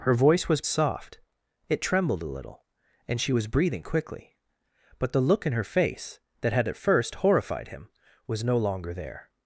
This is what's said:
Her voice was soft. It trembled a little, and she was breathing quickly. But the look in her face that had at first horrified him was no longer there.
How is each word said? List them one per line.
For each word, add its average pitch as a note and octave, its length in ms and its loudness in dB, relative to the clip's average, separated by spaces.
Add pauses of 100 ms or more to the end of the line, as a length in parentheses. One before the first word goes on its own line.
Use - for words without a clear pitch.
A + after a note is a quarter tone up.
Her C3 140 2
voice D3 340 4
was D3+ 140 2
soft. - 560 -2 (500)
It - 100 0
trembled D#3 420 0
a E2 40 -6
little, C2+ 380 -10 (440)
and A#2+ 100 -2
she C3 140 0
was A2+ 160 2
breathing C3+ 360 0
quickly. - 540 -6 (640)
But - 140 -2
the C3+ 80 4
look E3 260 2
in C3+ 60 0
her A#2 120 0
face - 540 -2 (220)
that A2+ 120 0
had A#2+ 140 2
at - 100 -4
first D#3+ 400 2
horrified D#3 520 0
him - 200 -14 (380)
was A2 160 -4
no B2 140 2
longer F#2+ 360 0
there. D2 380 -10 (140)